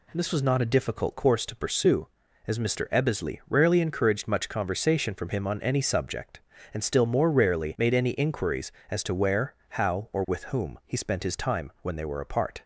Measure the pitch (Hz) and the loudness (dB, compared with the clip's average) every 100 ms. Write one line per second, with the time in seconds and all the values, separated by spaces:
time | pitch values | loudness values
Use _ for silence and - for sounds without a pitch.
0 | _ 165 175 156 135 127 113 131 - - | _ -4 0 2 2 2 4 2 2 -2
1 | 92 - 139 117 - - - - 190 117 | -4 2 4 4 -2 -6 -4 2 4 2
2 | - _ _ _ - 113 110 - - 117 | -2 _ _ _ -4 -2 -2 -2 0 2
3 | 131 104 78 - - 131 165 175 160 - | 0 -2 -6 -8 -2 2 4 4 2 2
4 | 113 104 - 104 - 110 92 92 156 160 | 2 2 -2 -2 -2 -4 -2 0 0 0
5 | - 98 - 101 98 104 123 139 - 92 | -2 -6 -4 -2 -2 -2 -2 -2 0 -2
6 | 65 60 - - _ - - 107 - 131 | -2 -10 -10 -20 _ -20 -12 -8 0 2
7 | 117 123 165 139 101 85 78 - 117 123 | 4 2 4 4 4 2 -2 0 2 2
8 | 123 - 151 - 87 65 - - - 107 | 0 0 -2 0 -2 -2 -6 -16 -6 -4
9 | - 92 98 98 131 _ _ - 98 92 | -2 0 2 2 -2 _ _ -2 0 0
10 | 110 95 92 90 - 131 82 58 _ - | -4 -4 -2 -2 -2 -4 -4 -8 _ -6
11 | - 95 92 - 135 101 71 _ 90 80 | -4 -2 -2 -4 -4 -4 -6 _ -6 -4
12 | 78 71 71 - 98 - | -4 -6 -4 -2 -4 -6